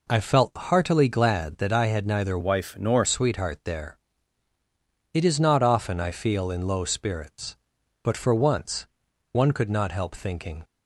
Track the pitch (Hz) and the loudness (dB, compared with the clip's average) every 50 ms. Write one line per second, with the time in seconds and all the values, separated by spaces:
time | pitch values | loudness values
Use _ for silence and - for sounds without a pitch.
0 | _ - 120 110 - - - 135 123 - _ - - - 175 185 160 - 165 156 | _ 0 -2 -2 0 2 4 4 4 2 _ -14 -2 2 2 2 4 4 4 4
1 | 143 123 - 117 117 117 107 87 80 80 82 - 101 98 110 117 117 110 110 107 | 4 4 4 2 2 2 2 0 -4 -6 -6 -6 -4 0 0 0 0 0 0 -2
2 | 101 104 107 104 101 98 92 87 85 95 98 95 90 - - 95 98 107 120 123 | -2 0 -2 -2 -2 -2 -4 -2 0 0 0 0 -2 -6 -10 -6 -2 2 2 2
3 | 104 - - - 127 123 104 - 95 85 73 _ _ 87 82 78 76 - - _ | 2 2 0 0 0 0 0 -2 -4 -6 -6 _ _ -8 -8 -6 -8 -12 -16 _
4 | _ _ _ _ _ _ _ _ _ _ _ _ _ _ _ _ _ _ _ _ | _ _ _ _ _ _ _ _ _ _ _ _ _ _ _ _ _ _ _ _
5 | _ _ - 160 165 185 151 143 160 156 147 135 123 120 120 107 - - 92 85 | _ _ -2 0 2 2 2 4 4 4 4 6 6 4 4 2 0 -4 -4 -2
6 | 87 87 85 - - 113 104 98 92 90 90 90 90 92 95 92 87 - - - | -4 -4 -6 -2 -2 -2 0 0 -2 -4 -4 -4 -2 -2 -2 -2 -2 -4 -6 -4
7 | - 104 90 80 76 - _ - - - - _ _ _ _ _ _ _ _ _ | -4 -6 -6 -6 -10 -14 _ -16 -16 -16 -16 _ _ _ _ _ _ _ _ _
8 | _ 117 110 - - 127 117 113 131 151 131 78 - - - - - _ _ _ | _ -4 -4 0 0 2 2 4 4 2 2 0 -4 -8 -10 -10 -10 _ _ _
9 | _ _ _ _ _ _ - 117 131 147 143 - 120 101 104 107 104 92 87 98 | _ _ _ _ _ _ 0 2 2 2 2 0 -2 -2 0 -2 -2 -2 -4 -4
10 | 92 82 - - - 101 90 82 - 92 80 80 80 _ _ _ _ | -6 -6 -8 -10 -8 -8 -8 -6 -8 -10 -12 -12 -14 _ _ _ _